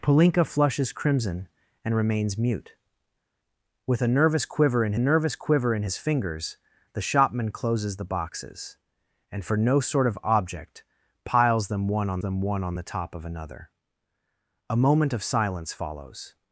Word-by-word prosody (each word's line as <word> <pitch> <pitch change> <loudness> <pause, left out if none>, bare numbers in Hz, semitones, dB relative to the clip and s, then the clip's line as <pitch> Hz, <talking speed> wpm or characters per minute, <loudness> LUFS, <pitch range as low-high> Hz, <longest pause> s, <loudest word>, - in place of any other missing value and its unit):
Polinka 170 +4 +5
flushes 145 -3 +1
crimson 105 - -1 0.4
and 115 0 0
remains 110 -2 0
mute. 115 -2 -3 1.1
With 125 -2 0
a 120 - +2
nervous 150 +3 +3
quiver 140 -6 +2
in 105 -2 -1
nervous 155 +5 +2
quiver 130 -6 +1
in 105 -2 -2
his 95 -2 -2
fingers 90 - -3 0.4
the - - -5
shopman 125 -6 +2
closes 110 -5 -2
the 100 - -8
boxes, 85 -3 -7 0.5
and 100 -4 -7
for 110 - 0
no 125 +6 +3
sort 135 -1 +2
of 105 -4 -3
object 90 -8 -1 0.4
piles 115 -4 +3
them 100 -2 -2
one 105 -1 -1
on 90 -1 -3
them 95 0 -3
one 100 -1 -2
on 90 -1 -4
the 90 - -6
top 85 -1 -7
of 85 -1 -11
another. 80 -2 -11 1.0
A 115 - -1
moment 140 +3 +4
of 115 -4 -3
silence 100 -8 -1
follows. 75 -3 -10
110 Hz, 155 wpm, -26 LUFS, 95-135 Hz, 1.1 s, Polinka